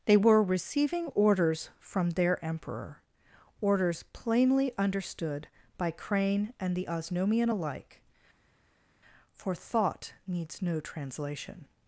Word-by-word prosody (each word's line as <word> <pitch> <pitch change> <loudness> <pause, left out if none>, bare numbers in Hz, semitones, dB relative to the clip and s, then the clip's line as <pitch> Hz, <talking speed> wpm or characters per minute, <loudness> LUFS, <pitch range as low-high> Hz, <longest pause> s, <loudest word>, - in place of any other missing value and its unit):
They 210 -1 +9
were 215 +1 +8
receiving 290 - 0
orders 190 - +3
from 180 -3 -1
their 180 0 +1
Emperor; 160 0 -7 0.6
orders 190 -5 +2
plainly 255 +3 +3
understood 185 -7 -2 0.3
by 175 -2 -1
Crane 200 +5 0
and 185 -1 -1
the 180 +1 -3
Osnomian 185 +8 +1
alike, 165 - -4 1.3
for 185 -2 -4
thought 215 +3 -1
needs 175 -1 -5
no 170 -4 -1
translation. 145 -1 -8
185 Hz, 105 wpm, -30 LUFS, 165-210 Hz, 1.3 s, They